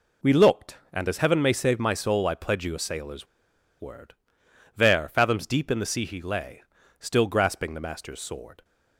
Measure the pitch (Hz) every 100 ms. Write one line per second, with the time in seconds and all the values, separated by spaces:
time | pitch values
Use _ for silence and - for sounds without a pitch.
0 | _ _ - 139 214 - - - _ 92
1 | 90 95 151 160 139 123 131 117 113 98
2 | 107 104 90 82 - 101 87 80 - 82
3 | 73 71 - _ _ _ _ _ - -
4 | - _ _ _ _ _ _ - 113 87
5 | 76 - 117 110 - 135 151 117 98 123
6 | 101 92 87 98 64 - _ _ _ _
7 | - 120 110 107 95 - 82 80 80 76
8 | - 65 - 69 58 - _ _ _